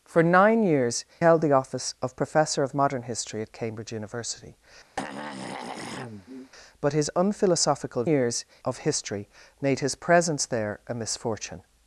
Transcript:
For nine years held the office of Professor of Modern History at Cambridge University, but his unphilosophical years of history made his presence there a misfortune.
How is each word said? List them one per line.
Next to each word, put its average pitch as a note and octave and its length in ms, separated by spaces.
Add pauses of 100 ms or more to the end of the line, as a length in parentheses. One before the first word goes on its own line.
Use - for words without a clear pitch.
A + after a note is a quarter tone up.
For E3+ 200
nine G3 400
years C3+ 420 (140)
held E3 220
the D3+ 100
office C3 500
of C3 140
Professor D3+ 480
of B2+ 100
Modern C#3 300
History A2 380
at G#2+ 100
Cambridge A2+ 400
University, A2 640 (2250)
but C#3+ 120
his D3 240
unphilosophical E3+ 880
years B2+ 420 (200)
of - 140
history G#2 500 (320)
made C#3 200
his C3+ 140
presence E3+ 520
there G#2+ 400
a A#2+ 80
misfortune. G#2+ 680 (240)